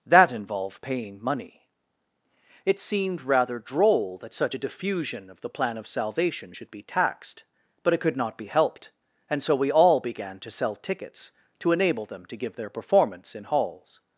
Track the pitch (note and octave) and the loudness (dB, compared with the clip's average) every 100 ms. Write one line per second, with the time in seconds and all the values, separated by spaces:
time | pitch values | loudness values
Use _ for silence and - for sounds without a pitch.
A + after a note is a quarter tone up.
0 | - F3 E3+ A#2 G2 G2+ G2 - - C3 | 8 8 8 2 -6 -4 -6 -8 -6 -6
1 | G#2+ G2+ A#2 C#3 F2+ _ _ _ _ _ | -6 -8 -6 -6 -8 _ _ _ _ _
2 | _ _ _ _ _ - - F#3+ - G#3 | _ _ _ _ _ -6 -2 0 0 0
3 | F#3+ F3 C3 C3 B2 A#2+ - C3+ G#3+ D#3 | -2 -4 2 2 2 -4 -4 2 4 4
4 | G2 F#2 A#2 - C#3 B2+ C3+ - F#3+ F#3 | 0 -8 -8 -2 -2 -2 -6 -4 -4 -2
5 | C#3 A2 F#2+ F#2 A#2+ - B2 A2+ G#2+ C3 | -4 -6 -12 -12 -12 -4 -4 -2 -6 -4
6 | A2 G#2+ F3 - F#2 F#2 - G#2 - F#3 | -2 -2 -2 -4 -10 -14 -14 -16 -4 0
7 | E3+ - - - _ _ _ _ F3+ E3 | 0 -2 -12 -12 _ _ _ _ 0 2
8 | E3 C3+ A#2 - G#2 D3+ D3+ - - _ | 0 -2 -4 -6 0 2 2 0 -20 _
9 | _ _ _ D3 - C#3 C#3 D3+ F3 C#3+ | _ _ _ -4 2 2 4 6 6 6
10 | B2 G#2+ G2 F#2+ A2+ - A#2+ G#2 - F#3+ | 0 -6 -10 -10 -8 -2 -2 -4 -6 -6
11 | - - - _ _ _ E3+ E3+ F#3+ A#2+ | -8 -10 -10 _ _ _ 0 2 2 0
12 | G#2+ F#2+ F2 A2+ A#2 - G#2 A#2 - G3 | -6 -12 -12 -8 -8 -6 -8 -10 4 4
13 | C3+ F2+ - A2 G2+ D3 G2 E2+ - - | 4 -2 -10 -10 -2 0 0 -6 -18 -20
14 | _ | _